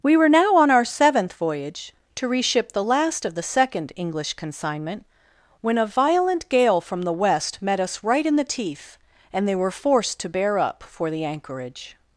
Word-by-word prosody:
We 300 +3 +6
were 320 -1 +6
now 350 +6 +6
on 300 -4 +7
our 245 -2 +7
seventh 245 -5 +2
voyage, 150 -3 -6 0.2
to 255 - -4
reship 245 -2 +1
the 200 -1 -2
last 300 +7 0
of - - -6
the 170 - -6
second 200 - -1
English 165 -4 -5
consignment, 155 - -8 0.5
when 230 0 0
a 225 - +2
violent 335 - +1
gale 245 -8 +4
from 180 +1 -8
the 175 -1 -2
west 180 -1 -1
met 195 0 -1
us 185 -1 -4
right 250 +9 +1
in 305 -2 +2
the 295 - +2
teeth, 235 - -7 0.3
and 195 +2 -1
they 195 - 0
were 185 +1 -1
forced 255 +2 0
to 185 - -6
bear 190 +3 -1
up - - -3
for 165 -2 -6
the 160 0 -5
anchorage. 135 -4 -10
205 Hz, 190 wpm, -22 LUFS, 170-265 Hz, 0.5 s, on